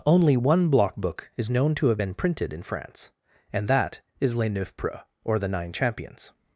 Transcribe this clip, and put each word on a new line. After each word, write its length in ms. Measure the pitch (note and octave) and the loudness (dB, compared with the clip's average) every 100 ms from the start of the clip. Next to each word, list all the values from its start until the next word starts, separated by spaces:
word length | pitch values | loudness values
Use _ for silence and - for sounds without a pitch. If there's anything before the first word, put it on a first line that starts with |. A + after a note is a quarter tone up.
Only 300 | - F3+ E3 | 4 6 6
one 340 | B2+ B2+ F3 F3 | 4 4 2 4
block 280 | C3 G2 - | 4 2 0
book 340 | F#2 - - - | -6 -6 -12 -8
is 140 | A2 | -2
known 240 | B2 D3 D3+ | 0 0 2
to 120 | C3+ | 0
have 120 | G#2+ | 0
been 160 | G2 | -2
printed 400 | F2+ F3+ D#3+ D#2+ | -2 -4 -2 -6
in 100 | D#2+ | -6
France, 480 | - E2 - - - _ _ _ _ | -8 -10 -10 -20 -20 _ _ _ _
and 140 | G#2 G#2 | -6 0
that 320 | C3 E2+ - _ _ | 0 0 -8 _ _
is 160 | C3 A#2 | -2 0
Les 140 | A2+ | -2
Neuf 260 | G2+ F#2 - | -2 -6 -6
Preux, 240 | - - - _ | -8 -8 -20 _
or 140 | - A2 | -4 -2
the 100 | F#2+ | -2
Nine 240 | F#2 F2 | -4 -6
Champions. 600 | - B2+ A2+ - - - _ _ | -4 -4 -4 -14 -16 -20 _ _